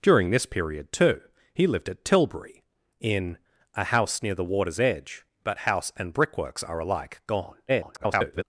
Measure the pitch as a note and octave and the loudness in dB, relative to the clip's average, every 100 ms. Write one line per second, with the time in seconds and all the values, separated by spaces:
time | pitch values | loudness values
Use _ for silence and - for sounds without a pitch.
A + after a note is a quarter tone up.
0 | G3+ C#3 F2+ A#2 - - D#2+ D2+ C#2+ - | 6 6 4 0 -2 -4 -4 -6 -10 2
1 | E3+ G2 - _ _ - F3+ F#2+ - - | 4 4 -6 _ _ 0 0 0 -4 -10
2 | - F#3+ C3+ - - - _ _ _ _ | 2 4 4 -2 -14 -20 _ _ _ _
3 | A2+ G2+ F2+ E2+ _ _ _ - F#2+ A#2+ | -2 0 -2 -8 _ _ _ -6 0 2
4 | G#2 - G#2+ F#2 F2+ G2 F2 D#2+ B2+ D#2+ | 2 -2 -4 -2 0 0 0 2 0 0
5 | C#2+ - _ _ - G2 - F#2+ - - | -8 -18 _ _ -8 -2 0 0 -4 -8
6 | F2+ E2+ D#3 - C#2+ - - E2 E2+ F2+ | -6 0 0 0 -6 -8 -8 -6 -2 -4
7 | C2+ - - G#2 - - - B2+ - - | -6 -16 -4 -4 -4 -16 -2 -2 -2 -4
8 | G#2+ G2 F#2 - | -2 0 -2 -4